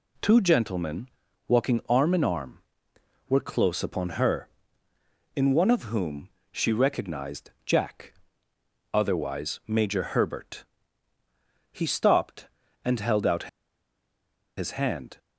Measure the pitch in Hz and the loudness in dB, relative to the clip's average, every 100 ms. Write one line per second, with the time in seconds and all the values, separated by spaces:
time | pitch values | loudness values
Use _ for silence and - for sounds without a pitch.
0 | _ _ - 233 180 139 110 90 82 82 | _ _ 4 4 6 2 2 -2 -2 -4
1 | 127 _ _ _ - 120 - 117 - 123 | -8 _ _ _ 2 2 4 -2 2 2
2 | 156 180 120 85 64 58 _ _ _ _ | 2 2 0 -2 -6 -14 _ _ _ _
3 | _ _ _ 135 135 - 98 85 90 95 | _ _ _ 0 0 2 2 2 -4 -2
4 | 90 92 123 78 - _ _ _ _ _ | -4 0 0 0 -8 _ _ _ _ _
5 | _ _ _ - 135 135 196 233 113 110 | _ _ _ -2 0 2 2 0 0 -2
6 | 85 71 85 _ _ - - 110 131 - | -2 -6 -12 _ _ -4 -2 2 0 0
7 | 98 73 69 73 - _ - 156 82 _ | -6 -8 -8 -10 -16 _ -2 0 0 _
8 | - - _ _ _ _ _ _ _ 107 | -20 -20 _ _ _ _ _ _ _ 0
9 | 98 87 69 69 76 - - 110 104 98 | 0 -2 -2 -6 -8 -10 -4 -2 0 -2
10 | 85 127 95 65 - - - _ _ _ | -2 -2 -2 -4 -12 -20 -20 _ _ _
11 | _ _ _ _ _ _ _ - 160 - | _ _ _ _ _ _ _ -6 -6 2
12 | 214 120 - - - _ _ _ 127 120 | 4 4 2 -14 -20 _ _ _ -4 -2
13 | 107 107 101 85 - _ _ _ _ _ | 0 2 2 0 -4 _ _ _ _ _
14 | _ _ _ _ _ - 90 - 139 78 | _ _ _ _ _ -10 -8 -4 -4 -4
15 | 62 - _ | -10 -20 _